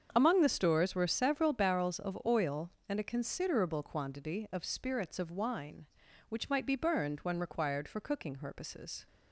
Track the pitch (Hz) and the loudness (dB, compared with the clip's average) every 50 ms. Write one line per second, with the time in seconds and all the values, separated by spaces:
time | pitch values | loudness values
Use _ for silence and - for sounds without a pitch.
0 | _ - - 240 262 320 370 381 311 277 - - - 170 160 156 175 190 - 180 | _ 2 4 6 6 8 8 8 6 4 4 4 4 4 4 4 2 2 2 0
1 | 180 170 - - 254 277 302 - 320 311 269 - 202 190 185 180 180 180 175 - | 0 0 2 2 2 0 2 2 2 0 2 2 2 2 2 2 2 0 -2 -2
2 | - 196 185 - - - 240 226 190 143 143 147 165 175 - _ _ - 202 208 | -6 -6 -6 -2 0 2 4 4 2 2 0 -2 -6 -8 -12 _ _ -4 -4 -4
3 | 208 - - 240 233 - - - 359 381 330 226 185 165 156 151 147 - - 156 | -4 -2 -2 -4 -2 -4 -2 -2 0 2 2 2 2 2 0 -4 -4 -2 -4 -4
4 | 139 139 139 143 143 156 165 214 214 - - 180 - - - - - 254 262 247 | -4 -4 -6 -6 -6 -6 -4 -4 -6 -6 -6 -6 -6 -6 -8 -6 -4 -4 -2 -2
5 | 185 - - - 175 165 170 185 214 247 247 170 143 147 170 170 156 _ _ - | -4 -4 -4 -6 -6 -4 -2 -4 -2 -2 -2 -4 -6 -8 -12 -16 -18 _ _ -20
6 | - - - - - _ 220 226 - - 277 269 226 247 269 254 - 330 339 226 | -20 -20 -20 -20 -12 _ -8 -8 -2 0 0 0 2 0 -2 0 2 2 2 2
7 | 147 147 147 147 - 175 175 170 175 - - - 156 143 139 143 147 - - 214 | 0 0 -2 -2 -2 -2 -2 -2 -4 -4 -2 -2 0 0 0 -2 -4 -6 -8 -10
8 | - - - - - 151 131 131 143 139 - - 156 - - - - 160 - - | -2 -2 -4 -4 -2 -8 -8 -6 -8 -10 -10 -10 -12 -12 -12 -12 -12 -10 -10 -12
9 | - _ _ _ _ _ | -14 _ _ _ _ _